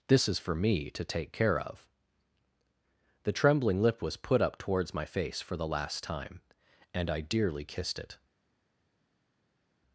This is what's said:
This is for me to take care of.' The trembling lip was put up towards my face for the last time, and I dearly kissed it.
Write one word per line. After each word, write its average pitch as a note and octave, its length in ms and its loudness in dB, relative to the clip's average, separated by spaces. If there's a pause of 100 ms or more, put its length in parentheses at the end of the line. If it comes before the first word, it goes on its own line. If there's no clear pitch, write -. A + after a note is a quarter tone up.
This C3+ 200 6
is F#2+ 120 -2
for E2+ 160 -4
me F2 360 0
to - 120 -8
take E2 280 -6
care G#2+ 280 2
of.' - 280 -10 (1400)
The G#2 80 0
trembling B2 500 4
lip A2+ 200 4
was D#2+ 160 -4
put B2+ 240 2
up D#2+ 160 0
towards F#2 360 -2
my D#2 120 -4
face D2+ 380 -4
for - 140 -6
the D#2+ 120 -4
last D2 340 -4
time, D2+ 380 -8 (540)
and E2+ 160 0
I D#2 100 -2
dearly D#2 440 0
kissed - 360 -8
it. - 200 -14 (1700)